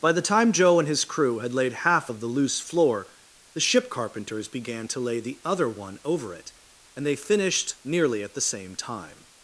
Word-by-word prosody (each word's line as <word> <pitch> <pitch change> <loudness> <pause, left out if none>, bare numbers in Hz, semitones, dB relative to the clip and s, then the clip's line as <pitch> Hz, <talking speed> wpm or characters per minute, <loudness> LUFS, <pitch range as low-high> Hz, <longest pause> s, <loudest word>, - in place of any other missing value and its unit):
By 160 - +5
the 180 +1 +1
time 220 +6 +5
Joe 175 -3 +6
and 160 - +1
his 150 -3 +2
crew 115 -2 0
had 120 +2 -6
laid 130 -1 0
half 165 +2 +2
of 115 -3 -9
the - - -6
loose 135 +2 0
floor, - - +1 0.5
the 160 - -7
ship 250 +11 +4
carpenters 110 -2 -7
began 115 -3 -8
to 130 - -4
lay 120 -1 -3
the 125 +4 -9
other 180 -2 0
one 100 -3 -10
over 165 +2 -3
it, - - -16 0.4
and 140 +3 -7
they 145 -1 +1
finished 190 +5 +1
nearly 140 -9 0
at 100 - -12
the - - -7
same 95 -1 -2
time. - - -10
135 Hz, 210 wpm, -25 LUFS, 115-170 Hz, 0.5 s, Joe